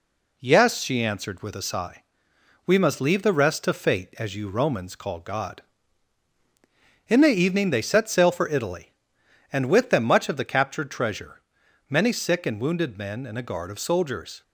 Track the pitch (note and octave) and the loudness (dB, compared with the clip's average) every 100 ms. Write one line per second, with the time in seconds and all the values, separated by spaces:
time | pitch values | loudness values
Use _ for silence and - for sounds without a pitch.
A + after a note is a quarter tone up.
0 | _ _ _ _ B2 E3 A#3 - - B2+ | _ _ _ _ 4 6 6 0 -4 -2
1 | A2+ G2+ - F#2 G#2+ G2 - G2+ F2+ - | -2 -4 -8 -10 -10 -8 -6 -6 -8 -14
2 | _ _ _ _ _ _ - F#3+ E3 - | _ _ _ _ _ _ 0 2 2 0
3 | C3 G3 G#3+ D#3+ D3 - - - - G#2 | -2 2 2 4 2 2 -4 -2 -2 -2
4 | F#2 - A2 G2 G2+ G#2 D3+ A2 F#2 - | -6 -8 -8 -6 -6 -2 -2 -2 -8 -12
5 | G#2 E2+ E2 G#2 F#2 - _ _ _ _ | -10 -10 -8 -8 -8 -12 _ _ _ _
6 | _ _ _ _ _ _ _ _ _ _ | _ _ _ _ _ _ _ _ _ _
7 | _ A#3 D#4 F#3 F#3 G3 G3 B2 - G#3+ | _ 6 6 6 2 2 2 0 2 0
8 | A3 - F3 F3 F3 C#3+ G#2+ F2 - _ | 2 4 4 4 -2 -2 -4 -10 -16 _
9 | _ _ _ _ _ C#3 B2+ G3+ B3 D#3 | _ _ _ _ _ -4 4 2 4 0
10 | A#2 G3+ - C#3+ A#2+ C3+ C3+ - C#3+ - | 4 2 2 -6 -2 0 0 -4 -10 -4
11 | A#2 F#2+ - - _ _ _ _ _ C#3+ | -4 -4 -12 -20 _ _ _ _ _ 0
12 | A#3 - - F3 D#3 G#2 C3+ F3 D#3+ G2 | 0 -2 -2 0 -2 -4 -4 -2 -4 -6
13 | G2+ G#2+ C3 A2 A#2+ F2+ F2 G#2 - F3 | -8 -8 -8 -10 -6 -8 -8 -8 -2 -2
14 | D#3 G#2 - - _ | 0 -6 -10 -18 _